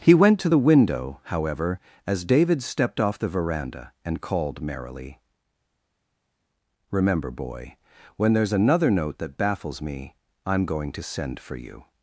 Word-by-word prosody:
He 170 - +10
went 205 +3 +7
to 185 -3 0
the 165 -1 +5
window, 110 - +4
however, 80 +3 -3 0.3
as 95 -2 -2
David 150 - +3
stepped 120 -2 -2
off 105 -1 0
the - - -2
veranda, 80 -8 -5
and 80 0 -5
called 85 -7 -4
merrily: 65 -2 -10 1.7
"Remember, 95 -8 0
boy, 60 0 -11 0.4
when 110 +2 +3
there's 110 -2 +2
another 150 - +4
note 80 -7 -1
that 70 - -9
baffles 100 -6 -3
me, 70 -3 -9 0.3
I'm 95 0 0
going 75 -3 -5
to - - -9
send 65 - -7
for - - -11
you." - - -15
90 Hz, 150 wpm, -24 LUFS, 70-110 Hz, 1.7 s, He